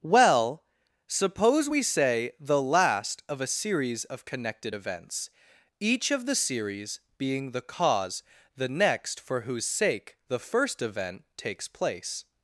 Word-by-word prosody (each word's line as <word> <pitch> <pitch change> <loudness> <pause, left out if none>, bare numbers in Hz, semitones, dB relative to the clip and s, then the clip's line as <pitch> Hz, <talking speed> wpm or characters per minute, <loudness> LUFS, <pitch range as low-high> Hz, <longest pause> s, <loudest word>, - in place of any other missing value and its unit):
"Well, 155 - +6 0.4
suppose 230 - +3
we 290 0 +2
say 125 - +2
the 145 -1 +2
last 175 +7 +3
of 145 -2 -6
a 130 - -2
series 130 - -1
of 130 - -12
connected 110 -4 -6
events 105 -2 -6 0.5
each 240 +7 +2
of 280 -3 0
the 275 0 0
series 105 - -1 0.2
being 135 0 -3
the 125 0 -4
cause 95 - 0 0.3
the 130 0 -2
next 195 +10 +1
for 125 -1 -3
whose 115 -3 -4
sake - - 0
the 125 - -1
first 240 - 0
event 95 -5 -5
takes - - -6
place." - - -4
135 Hz, 140 wpm, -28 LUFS, 115-195 Hz, 0.5 s, Well